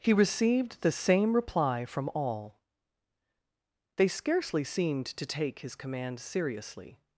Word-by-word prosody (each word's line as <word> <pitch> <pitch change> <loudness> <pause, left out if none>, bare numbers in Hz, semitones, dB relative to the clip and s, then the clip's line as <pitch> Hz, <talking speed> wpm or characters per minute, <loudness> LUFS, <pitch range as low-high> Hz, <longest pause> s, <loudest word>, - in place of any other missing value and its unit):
He 225 - +6
received 230 +5 +3
the 165 - +4
same 195 +7 +4
reply 145 - +1
from 140 +3 -5
all. 110 -7 -5 1.4
They 190 - +6
scarcely 300 - 0
seemed 140 -4 -2
to 145 - -6
take 145 -3 -3
his 130 - -10
command 125 -2 -7
seriously. 130 - -6
150 Hz, 125 wpm, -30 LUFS, 125-200 Hz, 1.4 s, He